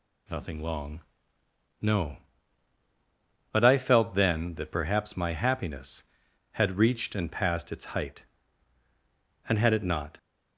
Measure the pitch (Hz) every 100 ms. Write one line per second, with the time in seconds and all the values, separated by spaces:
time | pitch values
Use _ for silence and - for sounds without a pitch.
0 | _ _ _ 82 - 80 80 78 73 78
1 | _ _ _ _ _ _ _ _ 107 107
2 | 76 - _ _ _ _ _ _ _ _
3 | _ _ _ _ _ 110 120 135 - 120
4 | 110 95 95 80 85 80 73 90 78 104
5 | 104 - 87 78 120 131 87 69 - -
6 | _ _ _ _ _ - 101 92 117 120
7 | - 101 82 - 92 85 - 82 - 95
8 | 73 - _ _ _ _ _ _ _ _
9 | _ _ _ _ - 107 117 110 98 80
10 | 73 - _ _ _